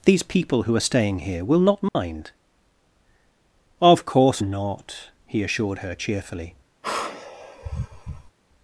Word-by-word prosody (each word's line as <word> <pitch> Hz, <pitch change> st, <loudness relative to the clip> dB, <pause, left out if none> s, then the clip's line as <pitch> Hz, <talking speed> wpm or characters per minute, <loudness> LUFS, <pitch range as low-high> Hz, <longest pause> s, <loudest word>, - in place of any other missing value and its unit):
These 185 Hz, -2 st, +5 dB
people 145 Hz, -, 0 dB
who 115 Hz, +1 st, 0 dB
are 115 Hz, -, +2 dB
staying 105 Hz, -8 st, 0 dB
here 90 Hz, -2 st, -7 dB
will 160 Hz, +3 st, +4 dB
not 200 Hz, +2 st, +3 dB
mind?" 85 Hz, -, -4 dB, 1.5 s
"Of 175 Hz, -1 st, +8 dB
course 130 Hz, -2 st, +3 dB
not," 100 Hz, -1 st, -7 dB
he 110 Hz, -, -3 dB
assured 100 Hz, 0 st, -2 dB
her 90 Hz, -3 st, -9 dB
cheerfully. 90 Hz, -5 st, -7 dB
105 Hz, 110 wpm, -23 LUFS, 95-160 Hz, 1.5 s, Of